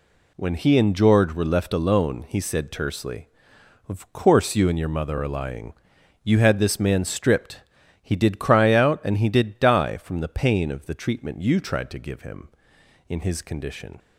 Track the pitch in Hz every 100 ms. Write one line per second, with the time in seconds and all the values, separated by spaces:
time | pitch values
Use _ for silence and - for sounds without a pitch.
0 | _ _ _ - 90 85 147 139 107 92
1 | 107 104 90 80 80 87 - 87 85 104
2 | 78 62 73 104 - 82 71 - 73 -
3 | 67 58 - _ _ _ _ _ - 95
4 | - - - 139 - 107 92 82 80 78
5 | 76 71 71 69 67 58 58 - _ _
6 | _ _ 107 107 113 101 101 - 101 95
7 | 92 - - 110 - - _ _ _ _
8 | _ 92 110 98 - 113 110 113 135 160
9 | 98 104 110 120 110 - 127 113 65 55
10 | - 87 80 - 131 101 80 69 - 78
11 | - 113 78 65 98 180 - 67 64 64
12 | 60 65 60 50 - _ _ _ _ _
13 | _ 85 92 82 - 78 67 - 50 50
14 | _